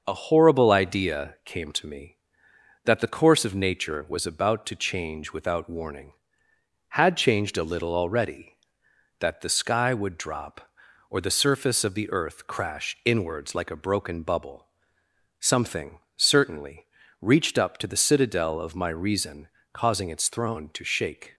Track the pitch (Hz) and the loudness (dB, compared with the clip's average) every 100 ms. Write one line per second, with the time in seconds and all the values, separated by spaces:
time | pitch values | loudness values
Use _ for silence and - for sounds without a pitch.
0 | - 95 - 160 160 135 117 98 92 98 | -6 -8 4 8 8 8 8 6 4 0
1 | 92 76 71 - - 90 78 - 78 71 | 0 -2 -6 -14 -12 -10 -6 -8 -8 -14
2 | 69 _ _ _ _ _ _ _ - 110 | -16 _ _ _ _ _ _ _ 0 2
3 | 117 - 160 151 110 98 95 90 - 76 | 0 4 6 6 2 0 0 -2 -4 -6
4 | 69 78 90 78 98 110 - 104 - 92 | -6 -6 -6 -2 0 0 -6 -6 -4 -4
5 | 82 78 76 80 90 85 82 85 80 71 | -6 -8 -10 -6 -4 -4 -4 -8 -8 -10
6 | 73 _ _ _ _ _ _ _ _ - | -18 _ _ _ _ _ _ _ _ 2
7 | 175 175 - 104 101 - 80 85 85 87 | 2 4 2 2 0 -4 -4 -4 -2 0
8 | 87 117 107 - - _ _ _ _ _ | 0 0 -2 -8 -20 _ _ _ _ _
9 | _ _ 85 - 82 - - 117 123 120 | _ _ -4 -4 -4 -2 0 0 2 0
10 | 98 82 78 76 73 - - _ - _ | -4 -6 -10 -8 -10 -16 -20 _ -20 _
11 | _ 98 92 - 143 135 135 117 107 101 | _ -4 -2 2 2 2 0 0 0 -2
12 | 107 98 80 - - - 87 73 - - | -2 -2 -4 -8 -10 -6 -6 -6 -8 -2
13 | - 117 82 78 71 87 87 80 92 101 | 0 0 0 -8 -6 -6 -6 -6 -2 -2
14 | - 85 82 85 71 62 _ _ _ _ | -2 -6 -2 -2 -4 -18 _ _ _ _
15 | _ _ _ _ - 127 110 85 71 - | _ _ _ _ 2 2 0 -6 -10 -18
16 | _ - - 143 135 78 71 76 _ _ | _ 0 4 4 2 -4 -12 -16 _ _
17 | _ _ 95 156 - 120 107 - 101 90 | _ _ 4 4 4 0 0 -2 -6 -2
18 | - 147 127 92 82 80 82 85 87 80 | 2 4 4 0 -2 -2 -6 -4 -4 -2
19 | 98 101 - 73 76 _ _ - 117 101 | -2 -2 -4 -12 -20 _ _ -2 0 0
20 | 92 78 - - 117 113 78 - 117 - | -4 -4 -4 -2 -4 -6 -10 -12 -6 -4
21 | 95 69 - | -4 -6 -20